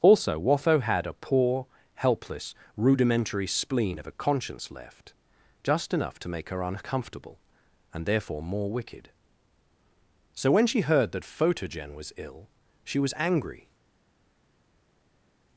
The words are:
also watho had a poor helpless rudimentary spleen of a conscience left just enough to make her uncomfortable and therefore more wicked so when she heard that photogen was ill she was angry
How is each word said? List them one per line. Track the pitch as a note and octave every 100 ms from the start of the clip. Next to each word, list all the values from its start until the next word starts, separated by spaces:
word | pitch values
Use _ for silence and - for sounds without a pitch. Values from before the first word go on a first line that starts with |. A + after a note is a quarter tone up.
also | F#3 G#3 - D#2+
watho | G2 C#3 E3 D#3
had | A2+ F#2+
a | E2
poor | - - C3 B2 C3 B2+ _ _
helpless | - C3 A#2 - D2 - - -
rudimentary | - A#2+ C3 A#2+ A#2 A2 G2+ F#2+
spleen | - - B2+ G2+ E2
of | D2+
a |
conscience | - - C#3 - C#2 -
left | C2+ A#1+ - - _ _ _ _ _
just | - D#3+ -
enough | E3+ E2 -
to | F2+
make | E2+ -
her | F#2
uncomfortable | F2+ G2 - C3 - - - - _ _ _ _ _
and | D#2+
therefore | E2 A2 - D2+
more | E2 G2+ G2+
wicked | A#2+ - - - _ _ _ _ _ _ _ _ _ _ _ _
so | - C3
when | F3+
she | A#3 A#3+
heard | C#3+ D#3 G#2
that | F#2
photogen | - - E3+ F3 F2 E2 D2
was | D2 D#2 -
ill | D2+ C#2 G2+ _ _ _
she | - C#3+
was | C#3
angry | - E3 F3 F2 C2 _ _ _ _ _ _ _ _ _ _ _ _ _ _ _ _ _ _ _